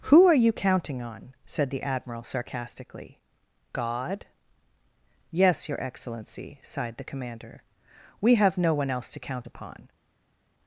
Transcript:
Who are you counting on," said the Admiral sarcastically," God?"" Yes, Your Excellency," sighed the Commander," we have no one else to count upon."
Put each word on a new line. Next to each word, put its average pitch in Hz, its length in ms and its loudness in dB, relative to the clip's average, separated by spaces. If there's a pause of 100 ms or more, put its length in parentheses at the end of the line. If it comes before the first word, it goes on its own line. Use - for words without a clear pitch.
Who 339 200 10
are 349 100 8
you 226 160 6
counting 180 500 0
on," 117 320 -10 (120)
said 139 240 -2
the 131 140 -6
Admiral 123 400 -4
sarcastically," 120 960 -8 (540)
God?"" 127 520 -4 (1040)
Yes, 180 400 2
Your 143 120 -4
Excellency," 117 800 -8
sighed 120 360 -6
the - 60 -10
Commander," 120 600 -10 (560)
we 240 160 6
have 202 220 4
no 170 160 2
one 143 160 0
else 127 220 -4
to - 80 -8
count 127 280 -8
upon." - 440 -14 (760)